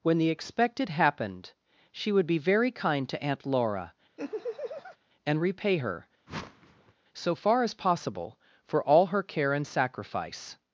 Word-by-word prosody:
When 165 0 +4
the 160 0 +3
expected 235 - -1
happened, 115 - 0 0.4
she 215 - -3
would 195 -2 +4
be 165 +1 +1
very 210 - +3
kind 155 - -1
to - - -6
Aunt 140 -1 -3
Laura, 110 -10 -1 1.3
and 150 +1 +1
repay 185 +1 +1
her, 105 - -5 1.1
so 175 -1 -2
far 230 +7 +3
as 220 -2 -1
possible, 150 - -2 0.3
for - - +1
all 180 - +7
her 200 0 -1
care 140 -4 0
and 145 +1 -1
sacrifice. 125 -7 -4
160 Hz, 140 wpm, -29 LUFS, 135-195 Hz, 1.3 s, all